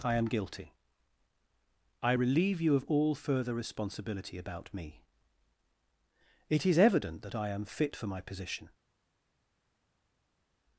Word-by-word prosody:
I 120 -1 +2
am 115 -1 +2
guilty. 110 -4 -4 1.3
I 120 +1 +4
relieve 150 +10 +3
you 155 -3 +5
of 135 - +2
all 150 0 +3
further 130 -4 -1
responsibility 105 -4 -6
about 90 -1 -10
me. 80 -6 -11 1.5
It 155 +4 +2
is 175 -3 +5
evident 155 - +5
that 100 +2 -10
I 105 -2 -2
am 100 +1 -4
fit 145 +8 -2
for 110 - -7
my 95 -2 -5
position. 95 -1 -8
120 Hz, 120 wpm, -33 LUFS, 100-150 Hz, 1.5 s, you